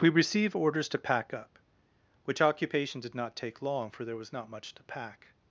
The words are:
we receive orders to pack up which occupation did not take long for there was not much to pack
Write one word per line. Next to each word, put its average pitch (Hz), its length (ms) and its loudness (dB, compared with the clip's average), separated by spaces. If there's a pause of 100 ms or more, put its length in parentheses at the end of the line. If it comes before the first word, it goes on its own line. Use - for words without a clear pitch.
we 165 80 8
receive 190 460 4
orders 156 340 2
to - 80 -2
pack 120 340 0
up - 280 -10 (640)
which 139 180 -2
occupation 151 600 2
did 117 120 -12
not 120 220 -6
take - 260 -8
long 135 300 -4
for - 120 -10
there 117 120 -6
was 110 180 -10
not 117 160 -10
much 107 240 -14
to - 100 -20
pack - 520 -12 (160)